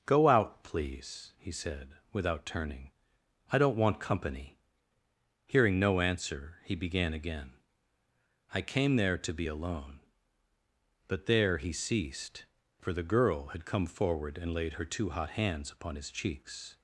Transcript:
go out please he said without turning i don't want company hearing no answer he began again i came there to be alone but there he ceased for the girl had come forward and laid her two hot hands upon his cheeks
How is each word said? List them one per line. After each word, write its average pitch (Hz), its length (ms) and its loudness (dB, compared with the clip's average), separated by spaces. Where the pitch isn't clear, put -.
go 151 240 6
out 113 340 6
please - 720 -6
he - 140 -10
said 69 460 -8
without 87 340 -2
turning 67 460 -6
i 139 60 4
don't 135 200 4
want 110 220 4
company 69 580 -4
hearing 107 340 4
no 98 220 6
answer 85 640 -2
he 101 120 -4
began 87 380 -2
again 76 400 -8
i 98 80 0
came 139 340 2
there 95 220 2
to 87 160 -6
be 80 140 -4
alone 76 540 -6
but - 180 -4
there 104 320 4
he 82 140 -4
ceased - 720 -4
for - 140 -6
the 85 100 -2
girl 85 460 2
had 82 160 -10
come 101 220 0
forward 76 520 -2
and 85 160 -4
laid 82 200 -2
her 85 100 -6
two 90 260 -4
hot 80 200 -4
hands 85 420 -2
upon 80 240 -8
his 73 140 -10
cheeks - 720 -8